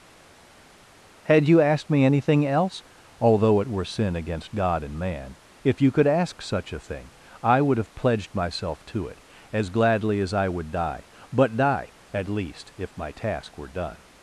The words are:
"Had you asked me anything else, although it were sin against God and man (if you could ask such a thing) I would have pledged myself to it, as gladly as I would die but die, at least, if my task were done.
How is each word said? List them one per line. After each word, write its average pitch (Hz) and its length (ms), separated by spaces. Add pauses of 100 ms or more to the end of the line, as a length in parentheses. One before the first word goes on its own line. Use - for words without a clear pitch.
(1200)
"Had 151 240
you 165 140
asked 147 260
me 143 160
anything 143 420
else, 156 360 (380)
although 110 420
it 135 60
were 95 180
sin 101 280
against 82 400
God 87 300
and 73 140
man 76 400 (260)
(if 127 160
you 135 100
could 147 160
ask 165 360
such - 300
a 76 80
thing) 67 300 (320)
I 123 200
would 135 160
have 110 160
pledged 117 400
myself 87 520
to 90 220
it, - 140 (300)
as 107 180
gladly 110 500
as 98 140
I 95 140
would 85 220
die 80 380 (240)
but 123 240
die, 127 360 (200)
at 98 160
least, 101 480
if 92 200
my 80 160
task - 460
were 71 100
done. 71 360 (180)